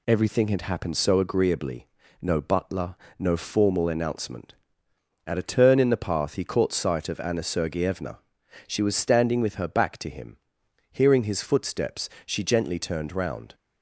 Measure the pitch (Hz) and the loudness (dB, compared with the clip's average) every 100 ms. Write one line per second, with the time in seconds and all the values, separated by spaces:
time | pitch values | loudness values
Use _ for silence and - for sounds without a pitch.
0 | - 110 110 - 107 98 - 87 87 78 | 2 2 2 2 0 0 -2 -4 -4 -2
1 | - 95 90 92 92 76 69 60 - _ | 2 2 2 2 2 0 -4 -8 -16 _
2 | _ _ 90 80 73 92 - 92 90 90 | _ _ -2 -2 0 -2 -2 -6 -6 -10
3 | - - 92 85 - 110 104 90 85 80 | -20 -4 -2 -2 0 2 4 4 0 -2
4 | 80 - - 60 - _ _ _ _ _ | -4 -6 -10 -12 -16 _ _ _ _ _
5 | _ _ - 85 - - 127 131 123 117 | _ _ -6 -6 -2 6 6 6 2 0
6 | - 80 73 - 90 120 - - 95 85 | -2 -2 -2 -6 -2 0 0 0 -2 -2
7 | 85 85 87 85 82 - 82 85 90 95 | -4 -6 -4 -4 -4 -2 -2 0 -2 -2
8 | 64 - _ _ _ - - - 104 - | -10 -12 _ _ _ -20 -8 0 0 0
9 | - 120 120 120 110 - 85 - 87 - | 2 4 4 2 0 -2 -2 0 0 -2
10 | 80 67 57 55 _ _ _ _ _ - | -10 -10 -14 -18 _ _ _ _ _ 2
11 | 139 135 107 98 - 131 - - 73 - | 4 6 2 -4 0 -2 0 -6 -6 -6
12 | - - - - 92 113 - 87 - 82 | -12 -14 -8 -6 2 2 2 -4 -4 -4
13 | 76 92 87 57 57 - _ _ | -4 -4 -4 -6 -12 -20 _ _